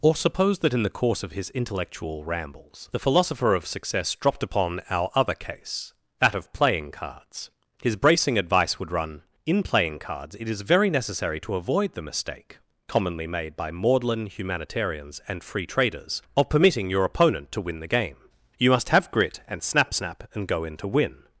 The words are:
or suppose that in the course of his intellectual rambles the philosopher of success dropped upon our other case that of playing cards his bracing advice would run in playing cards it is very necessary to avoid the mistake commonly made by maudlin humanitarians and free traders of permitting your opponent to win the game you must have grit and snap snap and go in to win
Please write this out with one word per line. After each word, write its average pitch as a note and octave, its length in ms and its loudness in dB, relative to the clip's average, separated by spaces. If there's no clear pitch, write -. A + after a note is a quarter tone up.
or D3+ 140 6
suppose F#3+ 440 2
that C#3 140 2
in B2 80 2
the G2+ 140 0
course A#2 260 2
of F2 120 -8
his - 180 -6
intellectual F2 720 -4
rambles D#2 680 -8
the B2+ 80 -2
philosopher C3+ 540 4
of F2+ 140 0
success - 480 -4
dropped - 260 0
upon F2+ 480 0
our F2+ 240 0
other - 220 2
case - 580 -10
that A#2+ 140 4
of F#2 200 -6
playing F2 360 2
cards - 640 -12
his A2+ 120 2
bracing D3 440 4
advice F2 400 2
would F2 120 -6
run D#2+ 300 -4
in F#3+ 160 2
playing E2+ 380 0
cards D2+ 400 -10
it A2+ 100 -6
is G#2 120 -4
very F3+ 280 4
necessary G2 520 -2
to - 120 -4
avoid B2+ 400 0
the D#2 160 -8
mistake - 480 -8
commonly E2+ 400 0
made E2 280 -6
by D#2+ 140 -6
maudlin A2+ 560 0
humanitarians F2 1000 -6
and F2+ 160 -8
free - 240 -6
traders - 560 -2
of C#3+ 140 4
permitting D3+ 400 4
your F#2+ 160 4
opponent F#2 460 2
to G#2+ 100 -4
win E2 180 -6
the E2 160 -2
game F#2+ 220 -2
you B2+ 140 6
must B2 180 2
have F3 220 4
grit G2+ 360 0
and - 140 -8
snap - 320 0
snap F2 300 -6
and G2+ 140 -4
go E2+ 160 0
in D#2+ 140 -8
to - 100 -8
win G#2 380 -2